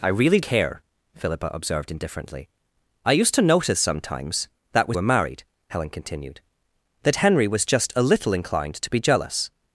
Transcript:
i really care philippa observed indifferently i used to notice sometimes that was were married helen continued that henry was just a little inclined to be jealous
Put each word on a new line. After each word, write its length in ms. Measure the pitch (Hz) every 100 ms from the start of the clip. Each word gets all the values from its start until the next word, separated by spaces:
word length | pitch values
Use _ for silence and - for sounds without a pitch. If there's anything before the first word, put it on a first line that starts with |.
i 60 | 95
really 320 | 98 143 202
care 420 | - 117 76 - _ _ _ -
philippa 320 | 90 80 80
observed 400 | 85 - 78 71
indifferently 560 | 80 80 - - 69 - _ _ _ _ _
i 80 | -
used 220 | 151 233
to 80 | -
notice 380 | 180 175 - -
sometimes 680 | - 76 - 65 71 - - _ _
that 160 | 117 98
was 100 |
were 80 | 92
married 420 | 104 123 76 65 _ _ _
helen 200 | 87 78
continued 520 | - - 78 69 - _ _ _ _ _ _
that 120 | 147 -
henry 320 | 202 175 104
was 180 | 104 -
just 280 | 123 - -
a 60 |
little 320 | 123 220 -
inclined 420 | 92 87 82 73 76
to 140 | -
be 100 | 120
jealous 500 | 127 117 - - - _ _